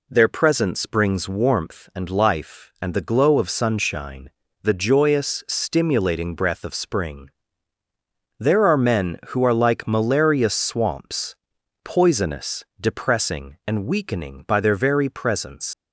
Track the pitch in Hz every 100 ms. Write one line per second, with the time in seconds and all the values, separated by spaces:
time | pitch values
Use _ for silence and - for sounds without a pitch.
0 | _ 120 110 - 160 151 98 - - 110
1 | 104 95 - 98 123 113 82 - - 95
2 | 87 95 110 82 71 - - _ 92 90
3 | 80 117 147 143 95 - 113 107 - 78
4 | 71 67 69 _ _ _ 107 95 101 135
5 | 147 147 - - - - - 165 165 127
6 | 92 82 85 82 92 82 85 - - 104
7 | 82 69 67 _ _ _ _ _ _ _
8 | _ _ _ _ 113 196 202 147 123 113
9 | 90 87 - 131 127 117 117 117 - 110
10 | 113 143 156 147 113 - - 113 110 69
11 | - - - - _ _ _ _ - -
12 | 180 117 87 69 - - - _ 104 -
13 | - 117 - 73 69 73 - 107 98 202
14 | 202 92 71 67 - 104 104 98 135 143
15 | 139 - 123 101 - 67 - - _